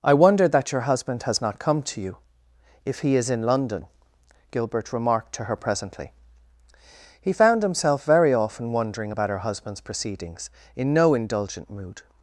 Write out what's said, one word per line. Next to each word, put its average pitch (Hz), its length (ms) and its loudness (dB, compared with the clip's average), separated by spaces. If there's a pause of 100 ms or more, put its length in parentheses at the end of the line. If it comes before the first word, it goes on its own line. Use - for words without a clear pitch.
"I 143 120 6
wonder 185 320 6
that 147 240 2
your 131 100 -2
husband 127 420 -2
has 113 180 -2
not 107 180 -4
come 151 240 0
to - 180 -10
you, 95 160 -8 (680)
if 135 160 -6
he 139 140 2
is 120 140 0
in 117 140 -2
London," 113 420 0 (640)
Gilbert 113 420 -4
remarked 117 420 -2
to - 100 -10
her 110 120 -4
presently. 98 560 -6 (1080)
He 190 120 -2
found 226 280 4
himself 160 420 0
very 156 300 6
often 117 380 -2
wondering 110 400 -4
about 104 200 -2
her 98 100 -4
husband's 104 420 -8
proceedings, 92 720 -10 (260)
in 131 160 -2
no 160 220 6
indulgent 104 540 -4
mood. 101 340 -14 (200)